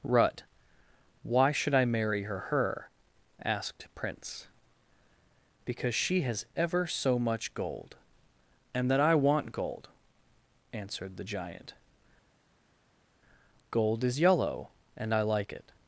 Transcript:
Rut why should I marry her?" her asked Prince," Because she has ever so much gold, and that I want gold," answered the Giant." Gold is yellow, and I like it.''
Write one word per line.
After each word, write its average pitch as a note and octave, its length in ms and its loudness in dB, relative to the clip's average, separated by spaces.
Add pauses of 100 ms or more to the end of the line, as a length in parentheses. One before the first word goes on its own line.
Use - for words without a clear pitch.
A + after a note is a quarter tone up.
Rut A#2+ 400 4 (800)
why B2+ 280 4
should C#3+ 240 0
I B2+ 100 6
marry A2 380 0
her?" G2+ 160 -4 (100)
her A#2+ 400 0 (540)
asked - 500 -4
Prince," - 540 -8 (1200)
Because A#2+ 280 -4
she F3+ 280 0
has A#2+ 240 -4 (120)
ever E3+ 300 0
so B2+ 320 0
much A2+ 340 -2
gold, C#2 420 -6 (800)
and B2+ 160 0
that C3+ 100 4
I D#3 140 6
want C#3+ 380 4
gold," - 380 -6 (840)
answered G2 440 -8
the G2+ 60 -8
Giant." F#2 500 -8 (2000)
Gold A2+ 340 0
is B2+ 160 0
yellow, A#2+ 520 2 (260)
and A2 160 -2
I A2 80 2
like G#2+ 320 0
it.'' - 220 -14 (140)